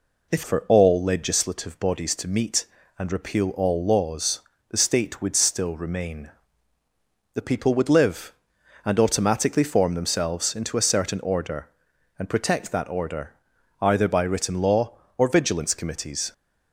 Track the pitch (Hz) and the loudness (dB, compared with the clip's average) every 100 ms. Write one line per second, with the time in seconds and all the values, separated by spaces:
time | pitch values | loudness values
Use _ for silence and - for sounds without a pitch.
0 | _ _ _ 165 - 90 - 110 95 90 | _ _ _ -4 0 -2 4 8 8 6
1 | 92 92 80 - - 87 - - 95 87 | 0 -2 -2 -2 -2 -6 -12 -4 -4 -2
2 | 82 - 90 101 117 - - _ _ - | -4 -6 -2 -2 -2 -4 -6 _ _ -10
3 | 92 92 - 104 95 92 92 85 90 107 | -6 -6 -2 -2 -2 0 0 0 2 2
4 | 80 80 - - _ _ _ - - 127 | 2 -4 -4 -6 _ _ _ -2 0 0
5 | 107 - 98 - - - 87 80 82 90 | 0 -4 -2 0 0 0 -4 -4 -6 -4
6 | 87 78 73 _ _ _ _ _ _ _ | -6 -10 -16 _ _ _ _ _ _ _
7 | _ _ _ - - 127 131 123 127 160 | _ _ _ -10 -4 0 2 2 4 4
8 | 123 - - _ _ _ _ - 104 104 | 4 0 -16 _ _ _ _ -8 -2 2
9 | 110 - 101 110 131 147 147 107 90 87 | 4 4 2 2 0 0 2 2 2 0
10 | 85 - 85 87 - 110 113 120 - 104 | -4 -2 -4 -2 -4 -4 -6 -2 0 0
11 | 92 98 - 92 82 76 - _ _ _ | -2 -6 -2 -4 -4 -10 -12 _ _ _
12 | _ - 95 110 - 180 - 98 - 90 | _ -12 -4 -2 0 -2 -2 -6 -4 -6
13 | 82 78 71 _ _ _ _ _ 98 101 | -6 -8 -10 _ _ _ _ _ 2 2
14 | 104 90 92 92 - 90 95 104 117 - | 2 2 0 -2 -2 0 2 2 0 -8
15 | _ - 127 170 131 85 78 - 85 78 | _ -2 2 2 2 -2 -2 -4 -6 -8
16 | 78 71 - _ _ _ _ | -10 -8 -8 _ _ _ _